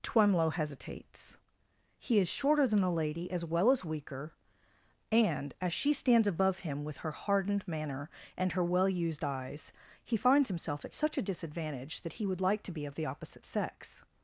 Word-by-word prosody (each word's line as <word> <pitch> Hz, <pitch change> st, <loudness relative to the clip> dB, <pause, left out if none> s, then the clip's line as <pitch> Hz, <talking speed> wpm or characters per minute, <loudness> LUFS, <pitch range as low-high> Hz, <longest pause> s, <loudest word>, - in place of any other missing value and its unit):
Twemlow 200 Hz, -8 st, +4 dB
hesitates. 150 Hz, -4 st, -6 dB, 0.6 s
He 230 Hz, -5 st, +3 dB
is 185 Hz, -, +3 dB
shorter 285 Hz, -, +3 dB
than 210 Hz, -3 st, +3 dB
the 185 Hz, -1 st, +2 dB
lady 165 Hz, +2 st, -2 dB
as 175 Hz, -2 st, -2 dB
well 170 Hz, +7 st, +3 dB
as 260 Hz, -9 st, +1 dB
weaker, 150 Hz, -1 st, -6 dB, 0.8 s
and, 215 Hz, -, +3 dB
as 180 Hz, -2 st, 0 dB
she 290 Hz, +9 st, +3 dB
stands 235 Hz, -6 st, +5 dB
above 190 Hz, 0 st, +2 dB
him 145 Hz, -5 st, -4 dB
with 150 Hz, -2 st, -6 dB
her 155 Hz, -, -4 dB
hardened 200 Hz, +3 st, 0 dB
manner 155 Hz, -3 st, -4 dB, 0.3 s
and 185 Hz, -2 st, 0 dB
her 180 Hz, 0 st, +1 dB
well 180 Hz, +2 st, +3 dB
used 170 Hz, -5 st, -1 dB
eyes, 140 Hz, +1 st, -4 dB, 0.3 s
he 230 Hz, -, 0 dB
finds 260 Hz, +4 st, +5 dB
himself 165 Hz, -6 st, -4 dB
at -, -, -11 dB
such 305 Hz, 0 st, +1 dB
a -, -, +3 dB
disadvantage 155 Hz, -6 st, -5 dB
that 165 Hz, -, -6 dB
he 215 Hz, -, -4 dB
would 190 Hz, -1 st, -2 dB
like 200 Hz, +3 st, +2 dB
to 185 Hz, -, -5 dB
be 150 Hz, -3 st, -5 dB
of 140 Hz, -1 st, -8 dB
the 160 Hz, -, -2 dB
opposite 130 Hz, -, -7 dB
sex. -, -, -4 dB
175 Hz, 185 wpm, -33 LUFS, 155-200 Hz, 0.8 s, stands